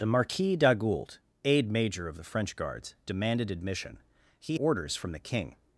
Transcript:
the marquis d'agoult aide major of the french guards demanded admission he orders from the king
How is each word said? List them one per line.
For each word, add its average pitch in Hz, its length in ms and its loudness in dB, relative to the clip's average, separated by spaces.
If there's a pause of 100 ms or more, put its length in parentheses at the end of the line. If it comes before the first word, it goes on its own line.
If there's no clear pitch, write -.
the 107 60 0
marquis 127 480 2
d'agoult 110 640 2 (260)
aide 139 240 4
major 107 380 0
of 80 100 -8
the 82 60 -14
french 104 320 -4
guards 65 400 -6 (100)
demanded 107 460 0
admission 92 480 -6 (400)
he 156 180 -6
orders 127 400 0
from 87 160 -6
the 78 80 -10
king 90 340 -4 (220)